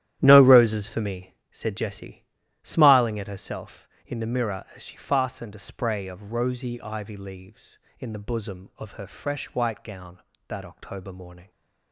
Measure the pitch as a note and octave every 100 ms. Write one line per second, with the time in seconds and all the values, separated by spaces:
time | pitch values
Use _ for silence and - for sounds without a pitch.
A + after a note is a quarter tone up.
0 | _ _ C3+ C#3+ C3 B2+ A#2 G#2+ - -
1 | G#2 F#2 F#2 _ _ - A2+ G2+ G#2+ -
2 | G#2 - _ _ _ _ - - D3+ C3
3 | A#2 G#2+ G2+ G2 - G2+ G2+ - _ _
4 | _ A#2+ A2+ B2 A2+ F#2+ - - - -
5 | - C#3 B2+ - A2 G2+ - - A#2+ G#2
6 | F#2+ F#2 G#2 A#2 B2+ B2+ B2 A#2+ G#2+ G#2+
7 | G2+ G#2 G2 F#2 F#2+ - - - _ _
8 | A#2+ G#2+ G2+ A#2 G#2+ F#2 F#2+ _ G#2+ -
9 | G2 - C#3+ C#3+ - C3+ A#2 A2 - F#2+
10 | F2+ F2+ _ _ _ G2+ F#2 - - G2
11 | F#2+ F#2 F2 F2 F#2 _ _ _ _